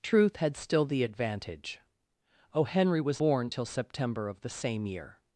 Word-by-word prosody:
Truth 210 -3 +5
had 155 -3 0
still 155 -2 +2
the 140 -3 +1
advantage. 105 -8 -5 0.7
O. 155 +1 +4
Henry 180 +1 +3
was 145 -2 -1
born 140 -5 +3
till 125 0 -4
September 120 -3 -4
of 100 -1 -10
the 120 - -7
same 110 -5 -4
year. 90 -7 -9
125 Hz, 170 wpm, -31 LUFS, 105-155 Hz, 0.7 s, Truth